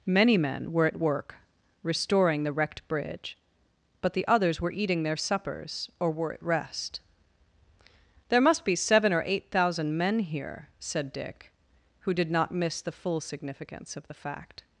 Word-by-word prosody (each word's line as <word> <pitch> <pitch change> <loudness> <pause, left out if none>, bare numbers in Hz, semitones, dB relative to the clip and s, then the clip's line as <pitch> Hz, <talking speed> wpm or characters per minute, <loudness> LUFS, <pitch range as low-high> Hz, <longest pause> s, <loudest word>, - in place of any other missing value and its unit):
Many 210 +4 +7
men 145 -6 -2
were 165 -1 +4
at - - -4
work, 155 -4 -1 0.5
restoring 165 -1 +3
the 150 - -1
wrecked 155 +1 -3
bridge, 155 -3 -5 0.6
but 185 -1 0
the 185 0 -2
others 185 -9 +4
were 175 0 -1
eating 185 -3 0
their 155 0 -1
suppers 195 -2 -3
or 170 -2 +1
were 160 0 -4
at - - -17
rest. 165 -2 -2 1.3
"There 245 +1 +6
must 325 +3 +5
be 190 - +3
seven 215 +3 +5
or 165 - +2
eight 195 +1 -2
thousand 170 -5 +1
men 195 +6 +2
here," 155 -4 -6
said 145 -5 -4
Dick, - - -10 0.5
who 190 - 0
did 175 -2 0
not 165 -1 +2
miss 170 -3 -2
the 170 - -6
full 165 0 -4
significance 140 -2 -10
of - - -13
the - - -13
fact. - - -11
170 Hz, 165 wpm, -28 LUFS, 155-190 Hz, 1.3 s, Many